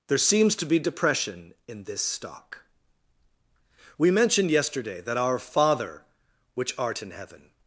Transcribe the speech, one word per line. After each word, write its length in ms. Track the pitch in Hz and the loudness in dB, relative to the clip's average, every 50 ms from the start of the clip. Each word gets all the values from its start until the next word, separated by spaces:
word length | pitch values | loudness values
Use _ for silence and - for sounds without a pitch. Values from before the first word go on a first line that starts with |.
| _ | _
There 100 | - 143 | 0 0
seems 380 | 131 - - 208 214 214 214 208 | 2 4 4 4 6 4 4 2
to 80 | - 170 | 0 -2
be 140 | 147 165 165 | 0 0 0
depression 720 | 160 170 151 - - 151 139 - - 110 92 87 85 85 - _ _ | 0 -2 -2 0 0 0 0 0 -4 -6 -8 -12 -16 -20 -20 _ _
in 160 | - 113 104 95 | -16 -16 -14 -10
this 180 | - 101 98 | -10 -6 -6
stock. 640 | - - - - - 90 73 - _ _ - - _ _ _ _ _ _ _ _ _ _ _ _ _ _ _ _ _ _ _ _ _ _ _ _ - - - | -4 -6 -6 -8 -10 -14 -14 -18 _ _ -20 -20 _ _ _ _ _ _ _ _ _ _ _ _ _ _ _ _ _ _ _ _ _ _ _ _ -20 -20 -2
We 120 | - 151 175 | 2 4 4
mentioned 400 | 185 208 240 220 - 208 190 170 | 6 6 4 4 4 2 2 4
yesterday 520 | 156 151 139 - - 135 113 110 95 87 | 2 2 0 0 -4 -6 -6 -6 -10 -8
that 160 | 90 113 120 | -6 -4 -2
our 200 | 123 123 127 127 | 0 0 0 0
Father 680 | 120 - - - 151 151 156 151 117 110 87 76 73 _ _ _ _ _ _ _ _ _ _ _ | -2 -4 -2 2 4 4 4 4 0 -2 -8 -10 -16 _ _ _ _ _ _ _ _ _ _ _
which 200 | 123 127 - - | -4 -4 -4 -4
art 240 | - 127 117 107 - | -4 -4 -4 -4 -6
in 100 | 107 98 | -8 -10
heaven. 380 | - 101 95 - 82 73 71 73 _ _ _ | -12 -14 -14 -14 -16 -20 -20 _ _ _ _